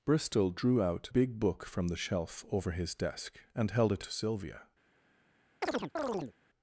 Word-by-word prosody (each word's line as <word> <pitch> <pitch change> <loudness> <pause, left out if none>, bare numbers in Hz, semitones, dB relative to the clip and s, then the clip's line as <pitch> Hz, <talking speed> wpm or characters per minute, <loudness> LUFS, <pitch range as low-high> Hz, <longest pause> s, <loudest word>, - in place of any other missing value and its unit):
Bristol 140 -10 +4
drew 125 +7 +4
out 85 -3 -1
big 125 -3 +3
book 105 - +1
from 90 -3 -2
the 85 - -1
shelf - - -3
over 95 -3 0
his 85 0 -2
desk - - -5
and 105 -4 +1
held 110 -2 +5
it 95 - -2
to - - -8
Sylvia. 110 -1 -3
105 Hz, 145 wpm, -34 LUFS, 90-120 Hz, -, held